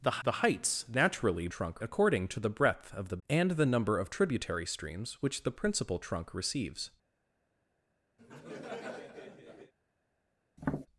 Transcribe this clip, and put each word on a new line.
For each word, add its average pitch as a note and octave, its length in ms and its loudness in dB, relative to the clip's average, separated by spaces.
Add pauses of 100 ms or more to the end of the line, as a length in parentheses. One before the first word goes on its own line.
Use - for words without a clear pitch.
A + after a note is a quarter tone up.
The - 200 2
the - 220 2
heights - 460 2
naturally A2+ 600 4
trunk E2+ 340 -4
according A2+ 520 4
to - 100 -6
the A2 100 0
breadth A2 440 2
of F#2+ 160 -8
the F#2+ 80 -4 (120)
and F3+ 240 4
the D3+ 140 4
number A2+ 300 4
of F#2 140 -2
tributary G2+ 560 0
streams F2 560 -6
which - 220 -2
the - 80 0
principal - 480 -2
trunk - 340 -6
receives. F2+ 580 -6 (4000)